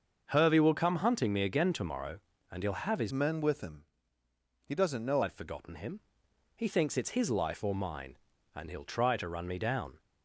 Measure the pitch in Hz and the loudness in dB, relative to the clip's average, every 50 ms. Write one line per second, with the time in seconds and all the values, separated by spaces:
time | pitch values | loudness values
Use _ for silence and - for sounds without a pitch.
0 | _ _ _ _ _ - - 143 160 160 156 160 151 156 151 - 165 - - 156 | _ _ _ _ _ 0 4 4 6 8 6 8 6 6 4 4 2 2 2 2
1 | 175 226 247 - 135 104 101 101 98 98 92 139 175 185 170 - 101 80 69 65 | 2 2 2 2 2 2 2 2 0 2 2 2 2 2 0 0 -4 -4 -4 -6
2 | 69 73 80 - _ _ _ _ _ _ 92 90 95 101 95 - - 185 220 175 | -6 -8 -10 -12 _ _ _ _ _ _ -8 -4 -2 -2 -2 -2 -2 -4 -2 -2
3 | 120 101 131 135 143 156 160 160 147 151 143 - - 85 76 73 - _ _ _ | -2 -2 0 0 0 0 0 0 0 0 0 0 -6 -12 -12 -16 -20 _ _ _
4 | _ _ _ _ _ _ _ _ _ _ _ _ _ _ 143 160 190 170 139 117 | _ _ _ _ _ _ _ _ _ _ _ _ _ _ 0 0 0 0 0 -4
5 | 113 127 143 139 107 92 - - 85 78 80 69 - - 82 80 85 123 185 208 | -2 0 2 2 2 0 -2 -8 -10 -8 -8 -10 -10 -12 -12 -8 -8 -8 -8 -10
6 | _ _ _ _ _ _ _ _ _ _ _ _ 226 214 - 185 156 143 - 131 | _ _ _ _ _ _ _ _ _ _ _ _ -4 0 2 2 0 2 0 -2
7 | 110 - - 254 240 165 117 95 82 78 82 - - 101 98 95 98 87 76 71 | -2 -2 -2 -2 0 2 2 0 0 0 -2 -2 -2 -2 0 0 -2 -2 -4 -6
8 | 67 65 67 _ _ _ _ _ _ _ _ 82 78 78 90 78 69 - - - | -10 -12 -16 _ _ _ _ _ _ _ _ -12 -10 -8 -10 -10 -10 -6 -2 2
9 | 120 127 120 104 90 85 85 85 87 90 90 92 107 113 131 123 85 67 65 - | 2 2 2 0 -2 -6 -6 -6 -4 -6 -4 -2 -2 -2 -2 -2 -4 -8 -12 -18
10 | _ _ _ _ | _ _ _ _